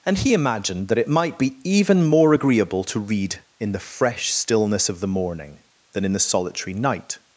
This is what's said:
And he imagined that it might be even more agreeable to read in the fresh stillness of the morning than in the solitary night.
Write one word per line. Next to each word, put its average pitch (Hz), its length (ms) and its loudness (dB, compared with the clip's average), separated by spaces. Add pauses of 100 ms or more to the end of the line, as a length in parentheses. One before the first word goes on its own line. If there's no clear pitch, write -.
And 190 120 0
he - 160 2
imagined 107 540 -2
that 110 100 2
it 117 100 0
might 160 300 0
be 131 260 -2
even 190 420 4
more 156 280 6
agreeable 110 520 2
to - 160 -6
read 101 380 -4 (220)
in 107 120 -4
the 98 80 -4
fresh - 520 -4
stillness 107 580 0
of 90 100 -8
the 98 80 -4
morning 87 520 -6 (340)
than 98 120 -2
in 95 80 0
the 98 60 -2
solitary 90 540 -4
night. 110 460 -4 (160)